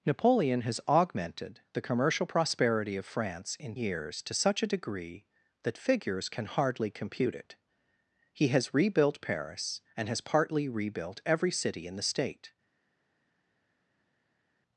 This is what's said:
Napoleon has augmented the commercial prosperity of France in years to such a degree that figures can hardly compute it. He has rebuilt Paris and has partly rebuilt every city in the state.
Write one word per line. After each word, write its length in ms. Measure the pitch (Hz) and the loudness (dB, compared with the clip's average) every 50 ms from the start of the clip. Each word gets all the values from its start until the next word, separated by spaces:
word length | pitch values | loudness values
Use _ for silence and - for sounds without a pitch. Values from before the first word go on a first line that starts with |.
| _ | _
Napoleon 580 | 160 139 - - 240 254 233 165 131 123 123 | 0 0 4 4 4 6 6 4 4 2 2
has 200 | 110 120 113 - - | 0 -2 -4 -2 0
augmented 720 | - 143 160 185 175 - 110 85 85 - - 92 92 110 - _ _ - | 4 4 4 4 4 0 -4 -4 -4 -6 -10 -12 -12 -12 -18 _ _ -6
the 80 | 123 | -6
commercial 440 | - - 127 120 131 156 - - 180 | -2 -2 0 2 2 2 2 0 -4
prosperity 720 | - - 131 131 - - - 131 117 113 110 104 104 98 | 0 0 0 0 0 2 2 4 4 4 2 0 -2 -4
of 80 | 98 95 | -6 -6
France 500 | - - 123 110 98 87 85 80 - - | -6 -4 -4 -4 -4 -6 -8 -8 -10 -10
in 180 | - 156 117 | -8 -10 -10
years 500 | 107 123 117 101 90 80 76 78 - - | -6 -2 -2 -2 -2 -2 -4 -6 -8 -10
to 100 | - - | -8 -6
such 300 | - - - 196 202 - | -4 2 2 2 4 2
a 40 | 226 | 0
degree 580 | 208 202 185 - 123 104 92 85 85 87 101 _ _ _ _ _ _ _ _ | -2 -2 -4 -4 -6 -6 -6 -6 -8 -12 -14 _ _ _ _ _ _ _ _
that 140 | - 120 - | -4 -4 -4
figures 520 | - - - 262 214 - 107 95 92 - - | 0 2 2 2 2 2 -2 -2 -2 -4 -6
can 160 | - - 110 | -6 -6 -6
hardly 440 | 95 - - 143 131 123 - 113 107 | -2 0 0 0 0 0 0 -2 -4
compute 460 | - - 110 98 - - 131 110 - | -2 -6 -8 -8 -2 0 0 0 0
it. 220 | 73 - _ - _ _ _ _ _ _ _ _ _ _ _ _ _ _ _ _ | -4 -14 _ -20 _ _ _ _ _ _ _ _ _ _ _ _ _ _ _ _
He 140 | - 156 127 | 2 2 4
has 260 | 131 135 120 - - | 4 2 2 4 2
rebuilt 480 | 135 185 214 196 165 147 143 - - | 4 4 4 6 4 4 4 2 -2
Paris 580 | - - 98 78 71 76 90 - - - - - _ _ _ | -4 -4 -4 -4 -4 -8 -10 -10 -8 -8 -8 -10 _ _ _
and 100 | - 110 104 | -6 -4 -2
has 100 | 120 - | -4 -6
partly 480 | _ - - 151 156 - 160 151 147 135 | _ 2 2 2 4 4 0 -2 -2 0
rebuilt 540 | 120 107 104 104 101 - 82 87 101 - _ | -2 -2 -2 -2 -2 -4 -6 -6 -8 -6 _
every 260 | 170 156 156 - 180 | 0 2 2 2 -2
city 360 | - - - 113 - 85 82 | -2 0 -2 -2 -2 -2 -8
in 100 | 87 95 | -8 -6
the 60 | 98 | -4
state. 500 | - - - - 139 98 - _ - - _ _ _ _ _ _ _ _ _ _ _ _ _ _ _ _ _ _ _ _ _ _ _ _ _ _ _ _ _ _ _ _ _ _ _ _ _ _ _ _ _ _ _ _ _ | -4 -2 0 0 -2 -2 -4 _ -20 -20 _ _ _ _ _ _ _ _ _ _ _ _ _ _ _ _ _ _ _ _ _ _ _ _ _ _ _ _ _ _ _ _ _ _ _ _ _ _ _ _ _ _ _ _ _